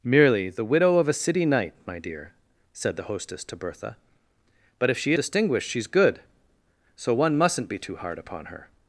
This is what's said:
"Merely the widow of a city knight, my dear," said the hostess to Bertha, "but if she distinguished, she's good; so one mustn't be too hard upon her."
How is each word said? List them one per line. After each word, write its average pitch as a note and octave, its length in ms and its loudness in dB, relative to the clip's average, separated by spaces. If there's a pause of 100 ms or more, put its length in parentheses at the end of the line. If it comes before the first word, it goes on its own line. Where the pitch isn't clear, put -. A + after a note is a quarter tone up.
"Merely B2 460 6
the A2 160 -6
widow E3+ 320 4
of D#3+ 100 2
a D3 60 0
city F3 320 0
knight, C#3 280 0 (140)
my F2 120 -10
dear," D#2+ 340 -12 (400)
said F#2+ 220 -4
the F2+ 80 -8
hostess - 420 -8
to - 100 -12
Bertha, F2+ 420 -10 (800)
"but B2+ 100 2
if B2+ 80 0
she C#3+ 180 0
distinguished, C#3+ 540 0
she's A#2 160 -4
good; F3+ 340 4 (760)
so - 180 -2
one D3 220 2
mustn't D#3 320 0
be G2+ 100 -6
too - 180 -10
hard E2+ 220 -8
upon E2 280 -12
her." - 240 -18 (200)